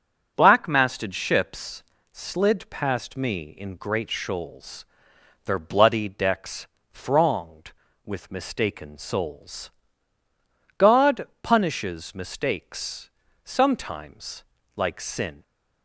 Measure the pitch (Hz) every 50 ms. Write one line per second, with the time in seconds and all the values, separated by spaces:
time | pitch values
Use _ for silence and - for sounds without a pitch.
0 | _ _ _ _ _ _ _ - 156 190 208 240 - - 147 135 131 123 - -
1 | 120 98 90 - - - 170 104 92 - - - - - - - _ _ _ _
2 | _ _ _ - - - - 175 202 202 214 180 - _ - - 147 135 127 117
3 | - - - 135 131 123 101 87 76 76 - - 101 98 92 - - 104 107 113
4 | 110 92 - - - - 98 87 82 71 - 67 - - - - - _ _ _
5 | _ _ _ _ _ _ _ _ _ - 98 90 80 _ - 98 107 113 117 110
6 | 107 101 95 - 98 95 92 - - - - - - _ _ _ _ _ _ -
7 | - - 135 151 170 156 120 95 85 82 80 78 80 - - _ _ _ _ _
8 | _ - 101 92 - - 95 95 - - - - 113 104 - - - 73 73 73
9 | - - - 98 90 76 73 69 71 - - - - - _ _ _ _ _ _
10 | _ _ _ _ _ _ _ _ _ _ _ _ _ _ _ _ 190 214 233 -
11 | 277 285 262 - 156 _ _ _ - - 233 220 202 160 - - - 95 87 82
12 | - - - 95 90 - - - - 139 104 80 _ _ - - - - - -
13 | - _ _ _ _ _ _ _ _ - - - 262 277 254 - - - 85 76
14 | 73 71 - - - - - - _ _ _ _ _ _ _ - 95 90 85 -
15 | - - - - 110 87 73 73 _ _ _ _ _ _ _ _